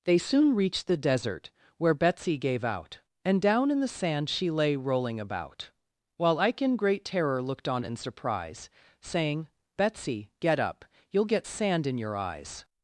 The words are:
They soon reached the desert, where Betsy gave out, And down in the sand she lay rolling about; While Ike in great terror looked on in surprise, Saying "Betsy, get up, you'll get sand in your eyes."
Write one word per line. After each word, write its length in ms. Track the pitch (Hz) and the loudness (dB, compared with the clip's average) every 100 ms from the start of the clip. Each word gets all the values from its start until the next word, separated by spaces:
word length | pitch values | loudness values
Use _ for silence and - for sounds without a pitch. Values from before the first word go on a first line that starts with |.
They 140 | - 175 | 4 2
soon 380 | - 269 302 | 4 4 6
reached 320 | 214 190 - - | 4 2 0 -2
the 180 | 170 | 0
desert, 460 | 139 131 113 82 - _ _ _ | 2 2 0 -6 -12 _ _ _
where 160 | 165 | 0
Betsy 440 | 147 170 - - 147 | 4 2 2 -4 -2
gave 260 | 135 123 | 0 0
out, 360 | 117 98 - - _ _ | -2 -4 -10 -20 _ _
And 160 | 185 190 | 0 2
down 300 | 202 226 277 | 4 2 2
in 120 | 277 | 0
the 140 | 269 | -2
sand 360 | - 175 147 147 | -2 -2 0 -2
she 180 | - 180 | -2 -2
lay 260 | 156 151 | 2 2
rolling 440 | 139 131 127 123 113 | 0 0 0 0 -4
about; 500 | 101 95 78 - - _ _ _ _ - | -6 -6 -8 -12 -18 _ _ _ _ 0
While 220 | 165 156 | 2 4
Ike 240 | 202 - | 0 0
in 120 | 269 | -2
great 300 | 240 202 196 | 2 2 0
terror 380 | - 185 151 131 | -2 0 0 0
looked 260 | 127 135 - | -2 -4 -2
on 160 | 127 | -4
in 140 | 113 117 | -4 -6
surprise, 720 | 127 - 127 101 82 - - _ _ _ | -8 -6 -4 -4 -6 -12 -20 _ _ _
Saying 460 | - 175 156 147 160 _ _ - | -6 -2 0 -2 -8 _ _ -2
"Betsy, 560 | 208 - - 110 101 _ | -2 -2 -6 -6 -8 _
get 200 | 165 147 | 0 2
up, 260 | 104 - - _ _ | 0 -4 -20 _ _
you'll 160 | 190 | -2
get 220 | 214 208 | 0 0
sand 420 | - - 208 170 139 | -2 -4 0 0 0
in 100 | 127 | -2
your 200 | 107 101 | -4 -4
eyes." 480 | 92 78 69 - - _ | -4 -8 -14 -16 -18 _